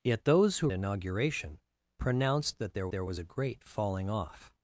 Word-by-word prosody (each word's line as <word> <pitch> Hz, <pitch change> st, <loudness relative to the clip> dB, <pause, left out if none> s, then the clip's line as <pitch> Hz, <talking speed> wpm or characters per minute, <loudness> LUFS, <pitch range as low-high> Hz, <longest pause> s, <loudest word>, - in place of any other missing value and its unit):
Yet 120 Hz, -1 st, +1 dB
those 185 Hz, +6 st, +7 dB
who 160 Hz, -, +3 dB
inauguration 95 Hz, -, -2 dB, 0.4 s
pronounced 135 Hz, +3 st, +1 dB
that 110 Hz, -, -5 dB
there 95 Hz, -3 st, -4 dB
there 95 Hz, -1 st, -4 dB
was 90 Hz, -1 st, -5 dB
a 90 Hz, -, -7 dB
great 130 Hz, +8 st, -5 dB
falling 95 Hz, -2 st, -3 dB
off. 105 Hz, -6 st, -6 dB
105 Hz, 170 wpm, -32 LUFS, 95-135 Hz, 0.4 s, those